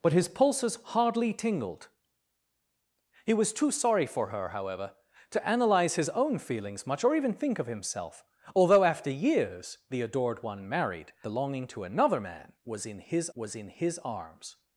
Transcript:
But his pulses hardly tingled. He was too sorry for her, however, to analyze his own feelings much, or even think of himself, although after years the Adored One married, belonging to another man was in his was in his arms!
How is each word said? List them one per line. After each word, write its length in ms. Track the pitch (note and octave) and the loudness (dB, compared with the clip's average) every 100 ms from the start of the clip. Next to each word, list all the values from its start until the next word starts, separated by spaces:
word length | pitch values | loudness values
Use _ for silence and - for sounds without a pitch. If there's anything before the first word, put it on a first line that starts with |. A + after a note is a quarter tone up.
But 120 | E3+ | 4
his 140 | E3+ F3+ | 4 2
pulses 500 | - C#4 - A#3+ - | 2 2 4 -2 -4
hardly 500 | - - A#3+ A#3 A#3+ | -4 0 2 2 -2
tingled. 560 | - A3+ F#3 G2+ D#2 - _ _ _ _ _ _ _ _ _ _ _ _ _ | -2 -2 -2 -4 -8 -16 _ _ _ _ _ _ _ _ _ _ _ _ _
He 80 | - | 2
was 200 | A3 G#3 | 4 2
too 180 | - D4 | 2 0
sorry 340 | - A#3+ G#3+ | 2 2 4
for 220 | C3+ - G2 | 2 0 -2
her, 220 | G2+ F#2 | -2 -4
however, 460 | G2+ G2 F#2 G2 _ _ _ _ | -4 -6 -6 -8 _ _ _ _
to 180 | - - | -4 0
analyze 480 | A#3+ A#3 F#3+ F3 | 2 4 4 4
his 140 | - D3 | 0 0
own 300 | A3 D4+ B3+ | 0 0 0
feelings 480 | - A#2 G2+ G2+ - | -2 -6 -4 -8 -6
much, 160 | C#3 | 2
or 120 | A#3+ | 2
even 180 | D#4 C4+ | 4 0
think 260 | F#3 D4 A3 | 0 -2 -2
of 80 | A#2 | -4
himself, 560 | A2 - - E2+ - _ _ - | -6 -6 -8 -8 -12 _ _ -2
although 280 | F#3+ F3 G3+ | 4 8 8
after 260 | F3+ D#3 C#3+ | 6 2 -4
years 680 | C3+ B3 D4+ G#2+ F2+ - - _ | 0 2 2 0 -4 -14 -16 _
the 120 | B2+ | -4
Adored 420 | A#2 C3+ B2 A#2 | -2 0 -2 -2
One 240 | A2+ G2+ G2 | -8 -8 -4
married, 460 | D3+ C3 F2 - _ | -2 -2 -4 -12 _
belonging 460 | A2 A2+ C#3 C3+ B2+ | -6 -4 -2 -4 -8
to 140 | A#2 | -8
another 380 | F2+ C3 C#4 D#3 | -6 0 2 0
man 320 | F#2+ E2 - _ | -4 -12 -18 _
was 220 | B2 G#2+ A2 | -10 -10 -10
in 120 | G2+ | -12
his 300 | - E3 E3 | -4 -4 -4
was 220 | B2 G#2+ A2+ | -8 -10 -10
in 120 | G2+ | -12
his 300 | - E3+ E3+ | -4 -4 -4
arms! 580 | B2+ G#2 E2 E2 - - _ | -8 -8 -10 -16 -20 -20 _